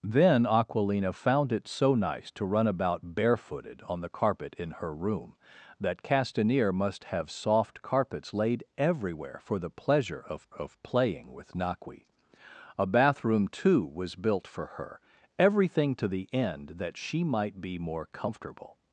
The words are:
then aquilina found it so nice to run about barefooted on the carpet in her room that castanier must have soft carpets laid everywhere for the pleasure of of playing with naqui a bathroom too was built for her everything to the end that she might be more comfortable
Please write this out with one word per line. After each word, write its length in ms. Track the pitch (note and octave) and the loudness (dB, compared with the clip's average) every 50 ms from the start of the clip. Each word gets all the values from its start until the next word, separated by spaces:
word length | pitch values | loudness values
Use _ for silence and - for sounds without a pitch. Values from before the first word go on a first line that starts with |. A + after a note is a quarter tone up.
| - | -4
then 440 | G#2+ G#2+ C3+ F3 F#3 D3 A#2+ A#2 | 2 4 6 6 8 6 6 6
aquilina 640 | G#2+ A2 A2+ A2+ - - A2+ G#2 G2+ G2+ G2+ F#2+ F#2 F2+ | 6 4 4 4 2 0 0 2 2 2 2 0 0 -2
found 380 | - - B2+ B2+ C#3+ D3 B2 | 0 0 2 2 2 2 2
it 160 | A#2 G2+ - | 0 -2 -2
so 260 | - - - C#3+ C3+ C#3 | -6 -2 2 2 4 4
nice 380 | A#2 G2 E2 C#2+ A#1+ - - | 4 2 0 -2 -6 -10 -14
to 120 | _ - G#2+ | _ -6 -4
run 220 | F#2+ G2+ A2 A2+ | 0 2 2 2
about 380 | A2 F#2+ E2+ F#2+ F2+ F2 E2+ - | 2 2 2 0 0 0 -2 -4
barefooted 800 | F2 E2 G#2+ G#2+ A#2 A#2+ A2+ - - D2+ C#2 B1+ A#1+ B1 C2 - - | -8 -2 0 2 2 2 2 0 -10 -10 -10 -10 -12 -18 -16 -8 -8
on 100 | F2+ F2 | -6 -6
the 80 | F2 | -6
carpet 480 | F2 - - A#2 G#2+ G2 - D2+ - - | -10 -4 0 0 0 0 -2 -6 -10 -8
in 140 | - F2 E2 | -8 -8 -8
her 240 | D#2 - - E2 D2+ | -8 -8 -8 -8 -6
room 400 | D2+ F2 G#2 G#2+ E2+ F2 F2+ - _ _ - - - - - - _ | -4 -2 -2 -2 -2 -6 -12 -20 _ _ -20 -20 -20 -20 -20 -12 _
that 220 | G2 F2+ F2+ - - | -4 -4 -4 -6 -2
castanier 680 | - C#3+ C3+ B2+ - - B2 G#2+ G#2+ C3 C#3 A2+ G2 | 0 0 0 0 0 0 0 2 2 4 2 2 2
must 340 | F#2 F#2 G2 G2+ F#2+ - - | 2 0 -2 -2 -4 -8 -10
have 240 | - - F2 D#2+ - | -6 -6 -6 -6 -6
soft 520 | - - - A2 G#2+ A2+ A2+ - _ - | -10 -6 0 2 2 2 2 0 _ -18
carpets 520 | - - - C3+ B2+ _ - D#2 - - - | -6 -2 0 0 0 _ -6 -10 -10 -6 -2
laid 300 | G2+ G#2+ A2+ A#2+ A#2+ - _ _ | 0 0 0 0 -2 -6 _ _
everywhere 640 | - C#3 E3 F3+ C#3+ G#2 F2+ E2 D2+ D2 C2+ C2 - _ | 0 0 0 0 0 -4 -6 -6 -6 -10 -12 -12 -16 _
for 160 | - G#2+ F#2+ | -4 -4 -4
the 100 | E2+ E2 | -4 -6
pleasure 540 | _ - - - C#3+ D3+ A#2+ F#2+ D#2+ C2 - | _ -6 0 2 2 2 2 -2 -8 -10 -8
of 280 | - D#2 D2 _ _ | -10 -10 -10 _ _
of 300 | - - D2 C#2+ _ _ | -12 -10 -10 -10 _ _
playing 500 | - - - B2 B2+ A#2 E2 - - B1+ | -12 -2 0 2 2 2 -2 -6 -10 -16
with 200 | C2 C2+ - _ | -16 -18 -16 _
naqui 520 | - F2 F2+ F2+ F2+ _ - - - - _ _ _ _ _ _ _ _ - - - - - - - | -6 -4 -4 -4 -4 _ -10 -16 -16 -18 _ _ _ _ _ _ _ _ -20 -20 -20 -20 -20 -12 -4
a 80 | - G2 | -2 -2
bathroom 640 | F#2+ F#2+ A#2+ C3 C#3+ C3+ - - A2+ A2 G#2+ G2 F#2 | 2 4 6 6 6 4 2 2 2 4 4 2 0
too 380 | - - - F#3+ F#3 B2+ E2+ | -2 0 2 4 4 4 2
was 280 | C#2 C#2+ E2+ F#2 E2+ - | 0 -6 -6 -6 -6 -8
built 320 | F#2 F#2 A2 G#2 F#2 - | -2 0 0 0 0 -2
for 200 | - - - D#2+ - - | -8 -10 -10 -10 -8 -8
her 240 | - - - - - _ _ _ _ _ _ _ - | -12 -10 -12 -12 -18 _ _ _ _ _ _ _ 4
everything 560 | F3 G3+ G#3 G#3 F#3+ E3+ - E3 D3 C#3+ B2+ | 4 4 6 4 2 2 2 2 2 2 0
to 120 | - A#2 | 0 -2
the 220 | G2 F#2 F#2 F#2+ _ | -2 -2 -2 -4 _
end 440 | - B2+ B2+ G2 D#2 C#2+ D2 D2 E2+ | -2 -2 -2 -2 -4 -6 -10 -14 -8
that 220 | F2 F#2+ F2 - | -8 -8 -8 -8
she 260 | - - - - D#3+ | -10 -10 -4 -2 -2
might 360 | F3 D#3+ B2+ G#2+ G#2 G#2 G2 G2 | 0 0 0 0 -2 -2 -6 -8
be 200 | F2 F#2 F2+ F2 | -8 -6 -6 -4
more 280 | E2+ E2 D#2+ D#2+ D#2 _ | -4 -4 -4 -6 -8 _
comfortable 640 | - - - A2 A2 - - - - - - - - _ _ _ | -10 -6 -6 -6 -6 -6 -12 -14 -14 -14 -18 -18 -20 _ _ _